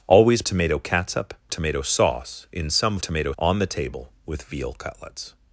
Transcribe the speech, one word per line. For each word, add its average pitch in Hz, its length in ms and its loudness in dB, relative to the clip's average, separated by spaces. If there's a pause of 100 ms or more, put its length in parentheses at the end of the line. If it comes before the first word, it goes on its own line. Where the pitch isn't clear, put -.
Always 113 360 8
tomato 87 340 0
catsup - 560 -4 (120)
tomato 73 360 -4
sauce, 65 680 0
in 78 180 -6
some 104 280 0
tomato, 78 400 -2
on 90 200 2
the 98 80 2
table 64 460 -6 (140)
with 76 180 -8
veal 62 300 -8
cutlets. - 600 -14 (180)